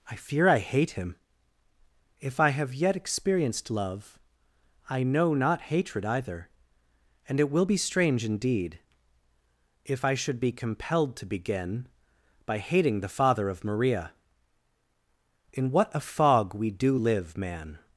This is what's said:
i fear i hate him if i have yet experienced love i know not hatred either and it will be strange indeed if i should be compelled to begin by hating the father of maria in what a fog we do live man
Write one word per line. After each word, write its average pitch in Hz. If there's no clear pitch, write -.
i 117
fear 151
i 156
hate 135
him 90
if 135
i 151
have 135
yet 175
experienced 175
love 101
i 131
know 156
not 147
hatred 151
either 104
and 139
it 147
will 165
be 196
strange 147
indeed 107
if 135
i 135
should 127
be 123
compelled 127
to -
begin 98
by 110
hating 143
the 95
father 113
of 92
maria 107
in 131
what 185
a 151
fog 127
we 110
do 131
live 107
man 82